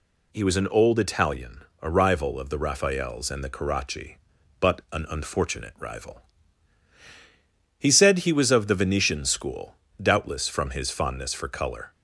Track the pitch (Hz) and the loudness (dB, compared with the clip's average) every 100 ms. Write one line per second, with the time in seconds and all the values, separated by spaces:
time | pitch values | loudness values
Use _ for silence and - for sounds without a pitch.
0 | _ _ _ 107 98 90 95 110 117 113 | _ _ _ -2 0 2 2 4 4 4
1 | 98 - 82 65 60 - - _ 80 87 | 0 0 -2 -2 -10 -18 -20 _ 0 2
2 | 95 87 71 67 69 73 76 71 73 67 | 4 2 -2 -6 -6 -4 -4 -4 -4 -4
3 | 64 60 64 69 67 - 71 69 65 - | -6 -8 -8 -6 -8 -6 -4 -4 -6 -12
4 | - - _ _ _ _ 92 85 _ - | -12 -20 _ _ _ _ 0 0 _ -8
5 | 78 78 73 98 82 - 52 - 55 57 | -6 -6 -4 -2 -2 -4 -12 -12 -12 -10
6 | - - _ _ _ _ _ _ _ _ | -14 -18 _ _ _ _ _ _ _ _
7 | - - - _ _ _ _ _ 139 - | -20 -20 -20 _ _ _ _ _ 4 8
8 | 196 185 170 147 120 123 104 95 95 98 | 8 6 2 2 4 4 4 2 4 2
9 | - 76 71 - - 50 50 _ _ - | 2 -2 -2 -4 -4 -8 -12 _ _ -2
10 | 101 104 - 67 - - 69 67 65 - | 2 2 0 -6 -4 -4 -4 -4 -6 -2
11 | 71 65 65 - 64 - 65 57 - _ | -4 -4 -8 -8 -8 -6 -6 -6 -16 _